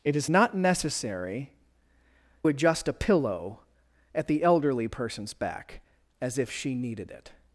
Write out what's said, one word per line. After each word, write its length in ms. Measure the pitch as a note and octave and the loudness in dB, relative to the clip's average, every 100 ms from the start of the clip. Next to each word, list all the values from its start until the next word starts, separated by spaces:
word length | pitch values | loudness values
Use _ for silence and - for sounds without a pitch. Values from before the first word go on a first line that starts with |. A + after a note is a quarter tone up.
It 120 | D3 | 0
is 140 | D3 C#3+ | 0 2
not 260 | F3+ A#3+ | 4 4
necessary 960 | F#3+ F#3 F3 D#3 - A#2 F#2+ F2+ A2 C#3+ _ _ _ _ _ _ _ _ _ D#3 | 2 2 2 -2 -4 -6 -6 -6 -8 -10 _ _ _ _ _ _ _ _ _ 0
adjust 400 | C#3 E3 D#3+ - | 4 2 2 -4
a 60 | |
pillow 680 | - - F#3 A#2+ F2+ F2+ G#2+ _ _ _ _ _ | -2 4 4 4 -4 -8 -12 _ _ _ _ _
at 140 | - D3+ | -6 0
the 160 | D3+ | 2
elderly 440 | E3+ F3 C#3+ B2 A2+ | 4 4 4 0 -2
person's 460 | - A#2 - G#2 | -4 -6 -6 -12
back 480 | - G2 - - - _ _ _ _ | -6 -6 -6 -14 -20 _ _ _ _
as 160 | B2+ B2 | -4 -2
if 140 | B2 | -4
she 240 | - C#3 | -4 -6
needed 360 | B2+ B2 G#2+ - | -4 -6 -8 -12
it. 200 | - - - _ | -16 -20 -20 _